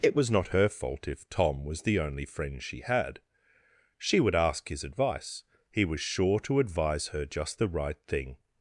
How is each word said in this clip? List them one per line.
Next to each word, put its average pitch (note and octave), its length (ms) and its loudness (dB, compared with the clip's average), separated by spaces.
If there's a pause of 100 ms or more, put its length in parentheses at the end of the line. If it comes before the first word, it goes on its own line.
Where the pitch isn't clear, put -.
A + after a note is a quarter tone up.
It - 140 4
was C3 160 4
not F#2+ 240 2
her G2 160 6
fault - 380 -6
if - 200 -8
Tom C#2+ 380 0
was D#2 160 -6
the G#2 180 2
only C#2+ 240 -4
friend C#2 400 -8
she - 160 -10
had! F#2 400 -2 (760)
She - 200 2
would G#2 180 4
ask E2 340 2
his D2+ 120 -6
advice; F2 640 -4 (280)
he G#2+ 140 2
was D#2+ 160 -2
sure G2 400 2
to C3+ 180 0
advise E2 480 0
her D2 180 -4
just D2+ 320 -6
the G#2+ 100 2
right D2 300 -4 (100)
thing. C2 300 -4 (240)